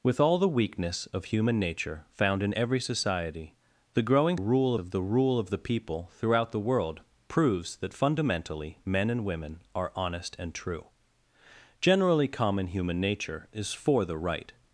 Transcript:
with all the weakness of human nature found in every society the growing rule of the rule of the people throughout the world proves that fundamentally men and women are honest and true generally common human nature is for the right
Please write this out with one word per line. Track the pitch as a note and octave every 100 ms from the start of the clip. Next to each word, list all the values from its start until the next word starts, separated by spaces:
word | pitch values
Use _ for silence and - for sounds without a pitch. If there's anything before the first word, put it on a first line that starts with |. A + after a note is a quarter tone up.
with | B2+ B2
all | D3 F3+
the | F#3+ C3
weakness | A2 - F2 - -
of | G2
human | - A2 A2+ A2+
nature | F2+ E2 E2 D#2 -
found | - G2+ G2
in | G2+ G#2
every | A#2+ B2+
society | - A#2 G#2 F#2 E2 D#2+ D#2+ _ _ _ _
the | -
growing | A2+ C3+ D#3+ F3+
rule | G2 C3 C3 A2+
of | F2+
the | F#2+
rule | F#2+ A#2+ C3 B2
of | G2+
the | G2
people | - A#2 - D#2+ F2 -
throughout | A2+ A2+ A2+
the | A2
world | G#2 B2+ E2 D#2+ _ _ _
proves | - D3+ F#2 E2+ -
that | F#2+
fundamentally | - C#3 D#3 D3 E2+ - D#2 D2+ -
men | G2 F#2+ G#2+
and | A#2+
women | G2+ E2 D#2 D#2+ _
are | F#2 F2+ -
honest | F2+ F2 - -
and | F2
true | - - D#2+ - _ _ _ _ _ - - - _
generally | E3+ F#3+ F#3 D#3+ C#3
common | - A2 G2 F#2
human | F#2 F2 F2
nature | G2 G#2 - D#2+ -
is | G#2+ G2+
for | - - C3
the | F2 D#2+
right | F2 D#2 - _ _